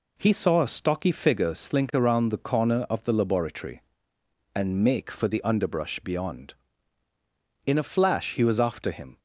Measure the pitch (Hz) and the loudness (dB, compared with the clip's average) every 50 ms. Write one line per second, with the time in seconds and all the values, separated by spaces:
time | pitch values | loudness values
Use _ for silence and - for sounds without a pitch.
0 | _ _ _ _ - 208 208 - - 185 165 170 139 120 - - _ 156 151 - | _ _ _ _ 2 2 2 4 4 4 4 4 2 0 -2 -2 _ 0 0 2
1 | - 180 - - - 160 123 95 92 82 80 - - - - 139 139 127 - 135 | 0 -2 -2 2 2 2 2 4 0 -2 0 -4 -4 -2 0 0 0 0 0 2
2 | 123 120 117 117 117 113 107 - _ - - 113 113 117 117 123 - - 113 110 | 2 4 2 2 2 0 -2 -4 _ -2 0 0 2 2 0 0 -2 -4 -6 -4
3 | _ - 113 107 101 92 95 90 85 78 - - - 71 62 - _ _ _ _ | _ 0 0 0 2 2 0 0 -2 -4 -6 -10 -10 -10 -12 -14 _ _ _ _
4 | _ _ _ _ _ _ _ _ _ _ _ 101 98 95 95 95 104 123 135 104 | _ _ _ _ _ _ _ _ _ _ _ -4 -2 -2 0 2 2 2 2 0
5 | - - - - - 101 104 104 - 110 110 107 95 80 - 78 76 - - - | -6 -10 -4 -2 -2 -2 -2 -2 0 0 0 0 0 -2 -2 -6 -6 -6 -10 -10
6 | - 92 90 87 92 92 67 62 65 - - _ _ _ _ _ _ _ _ _ | -6 -6 -4 -4 -4 -6 -8 -10 -16 -20 -20 _ _ _ _ _ _ _ _ _
7 | _ _ _ _ _ _ _ _ _ _ _ _ _ 139 139 151 147 - - 190 | _ _ _ _ _ _ _ _ _ _ _ _ _ 0 0 0 -2 -2 0 2
8 | 185 190 151 87 - - - - 117 117 110 110 120 120 - - - 101 80 - | 2 2 2 0 -4 -6 0 2 2 2 4 2 0 0 -2 -4 -6 -6 -6 -6
9 | 67 65 64 _ | -14 -16 -16 _